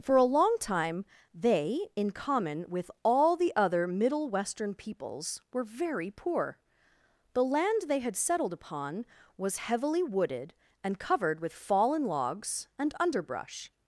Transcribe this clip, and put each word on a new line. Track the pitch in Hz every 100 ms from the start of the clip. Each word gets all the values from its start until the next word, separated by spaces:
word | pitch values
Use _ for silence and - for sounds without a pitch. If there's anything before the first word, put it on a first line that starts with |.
For | -
a | 262
long | 254 285 392 466
time | - 180 160 170 - - _
they, | 170 226 180 151 277 403
in | - 208
common | - - 269 165 151 175
with | 180 - -
all | 220 254 311
the | 339 349
other | - 190 175
Middle | 180 180 240 302 302
Western | 196 202 - 208
peoples, | 190 214 208 107 120 170 - _
were | 247
very | 220 233 339 240 175
poor. | - 349 302 139 - _ _ _ _ _ _ _
The | 247
land | 262 294 381 440 320
they | 277
had | 240
settled | 196 - 349 233
upon | 170 - 151 143 180 240 - - -
was | 196 -
heavily | - 233 285 330
wooded | 349 190 160 127 143 _ _ _
and | 196 196
covered | - 349 170 160
with | 160
fallen | - - 196 233 311
logs | 254 147 123 190 - - - -
and | 294 -
underbrush. | 349 269 156 113 - - - _